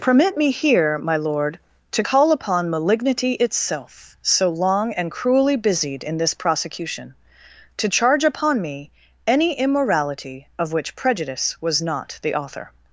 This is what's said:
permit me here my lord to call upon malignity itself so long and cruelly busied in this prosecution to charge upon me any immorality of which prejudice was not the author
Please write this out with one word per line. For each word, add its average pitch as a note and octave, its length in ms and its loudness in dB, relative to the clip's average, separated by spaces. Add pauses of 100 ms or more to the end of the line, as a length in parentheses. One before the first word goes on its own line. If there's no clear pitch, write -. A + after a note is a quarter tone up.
permit D#4 340 4
me D4 140 2
here F3+ 480 2
my D#3+ 200 0
lord D3+ 420 -2 (320)
to A3 120 -2
call C#4 300 4
upon F3+ 400 0
malignity A#3 640 0
itself - 920 -4
so - 260 2
long F#3+ 440 0
and E3+ 180 -4
cruelly C4+ 460 2
busied D#3 480 -2
in D#3+ 140 -4
this E3 160 0
prosecution D#3 800 -4 (640)
to G#3 100 -2
charge C4 340 2
upon D4+ 380 0
me C#3+ 320 -8 (340)
any D4+ 320 2
immorality D#3 880 0 (100)
of E3 160 -2
which E3 220 -2
prejudice E3+ 680 -2
was E3 220 -2
not D#3+ 400 -6
the D#3+ 140 -2
author - 340 -8 (220)